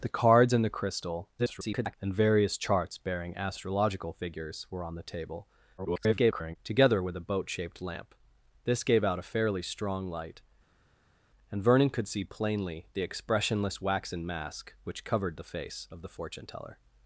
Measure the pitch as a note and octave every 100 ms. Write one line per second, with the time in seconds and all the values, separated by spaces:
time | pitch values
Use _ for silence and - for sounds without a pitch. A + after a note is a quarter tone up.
0 | A#2 - A#2 A#2 B2+ A#2+ A2 - G2 -
1 | F2 E2+ - - A#2+ - A2 G#2 G#2+ -
2 | G2 F#2+ A2 G#2+ G2+ - - G2 E2 -
3 | F#2 F2+ F2 F2 F#2+ - F#2 G2 G#2 G2
4 | E2+ - F2+ E2 D#2 - - F2+ E2+ E2+
5 | - F2 D#2+ E2+ - _ _ - F#2+ -
6 | A2 G#2+ A#2 - E2 E2 - A2+ C3 G#2
7 | F#2 F2 F2 G2 F2+ - E2+ - F2+ E2+
8 | - _ _ _ _ _ - B2 - A2+
9 | G2+ F2+ - A2 A2 F#2+ - - G#2 F#2+
10 | F#2 E2 D#2+ - _ _ _ _ _ _
11 | _ _ _ _ _ G2+ G#2 B2+ C#3 -
12 | G2+ G#2 F#2 - G#2+ G#2+ F#2 D#2+ - G2
13 | F2 - - A2 - G#2+ G2+ - F#2+ F#2+
14 | - F2 E2+ E2+ D2+ - - _ - -
15 | - A2 F#2+ D#2+ - E2+ C#2 - - E2+
16 | D#2+ - D#2+ - - - - - _ _